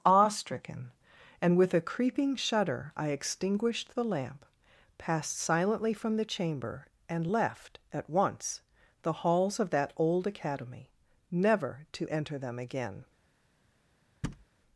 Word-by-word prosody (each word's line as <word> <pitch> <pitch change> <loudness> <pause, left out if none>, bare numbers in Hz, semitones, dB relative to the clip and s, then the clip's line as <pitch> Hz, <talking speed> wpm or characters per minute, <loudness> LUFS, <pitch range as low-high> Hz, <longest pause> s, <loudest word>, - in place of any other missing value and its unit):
Awe 195 +4 +9
stricken, 155 - -7 0.5
and 175 0 +6
with 185 0 +6
a 170 - +6
creeping 255 - +1
shudder, 210 - +1
I 150 - -1
extinguished 200 +10 -1
the 245 - 0
lamp, 140 - -4 0.5
passed 160 -2 -2
silently 210 +7 +2
from 220 +1 -1
the 220 - +1
chamber, 145 - -4 0.2
and 165 +1 -2
left, 225 +1 -1
at - - -6
once, - - +1 0.4
the 165 +1 -1
halls 190 +5 +3
of 205 -6 0
that 140 -2 +2
old 170 +3 +3
academy, 135 - -6 0.4
never 180 - +2
to 165 - -5
enter 150 -1 -3
them 125 -3 -7
again. 125 -4 -6
170 Hz, 125 wpm, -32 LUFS, 145-210 Hz, 0.5 s, Awe